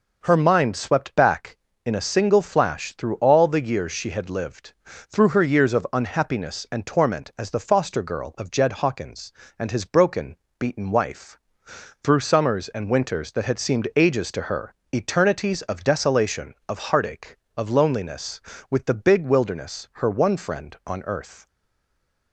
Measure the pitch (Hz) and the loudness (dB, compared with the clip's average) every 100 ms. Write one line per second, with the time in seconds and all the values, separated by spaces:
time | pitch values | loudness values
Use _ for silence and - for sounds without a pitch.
0 | _ _ - 170 156 185 127 101 - 139 | _ _ 2 4 6 4 2 -2 0 0
1 | - - 127 85 - _ _ _ - 104 | 2 4 4 4 -8 _ _ _ -4 -4
2 | - 190 208 202 175 156 107 71 - - | 0 0 4 2 4 0 0 -2 -12 -6
3 | 117 107 127 156 165 156 117 113 85 - | -6 2 6 6 6 2 0 -2 -2 -6
4 | 113 92 92 92 80 - - _ - - | -6 -6 -6 -6 -6 -10 -20 _ -20 -20
5 | - - 214 202 156 147 131 117 - 127 | -6 2 4 4 4 4 4 2 0 -4
6 | 120 165 151 120 78 - - 117 - - | -2 -2 -2 -2 -4 -10 -8 -8 -2 0
7 | 143 80 - - 107 117 - 196 - 123 | 0 0 -10 -12 -6 -6 2 0 2 -6
8 | 85 82 62 - 98 - 131 123 139 - | -4 -6 -8 -10 -6 0 0 0 -4 -4
9 | 69 - - _ - _ 110 117 95 160 | -14 -14 -20 _ -20 _ -6 -4 0 4
10 | 180 107 71 - _ _ 120 - 98 110 | 4 0 -8 -14 _ _ -6 -4 0 0
11 | 78 - - - _ _ - - - _ | 0 -8 -20 -20 _ _ -20 -20 -20 _
12 | - 143 - 156 151 101 - 113 104 131 | 0 2 4 2 2 -2 -6 -8 0 0
13 | 127 85 76 - 107 110 - 123 107 - | 0 -6 -4 -6 -4 -4 -2 -2 0 2
14 | 170 123 90 - - 82 55 _ _ 123 | 2 2 -4 -8 -4 -6 -6 _ _ -6
15 | - 170 196 196 202 190 - 98 - 151 | -2 2 2 2 -4 -4 -6 -2 0 2
16 | 147 131 107 - 71 - - 104 - 151 | 2 2 0 -4 -12 -16 -12 -10 0 0
17 | 90 - - - _ - 107 127 156 120 | 0 -10 -20 -20 _ -8 0 2 2 0
18 | 87 71 - - - - - 135 - 113 | -6 -10 -12 -14 -18 -20 -4 -4 -2 0
19 | 175 196 139 135 107 85 67 - - - | 4 2 4 2 2 -6 -10 -14 -16 -4
20 | 117 101 180 185 - 73 73 - - 92 | -2 0 0 0 -6 -8 -10 -18 -10 -8
21 | - 92 - - _ _ _ _ _ _ | -6 -8 -10 -20 _ _ _ _ _ _
22 | _ _ _ | _ _ _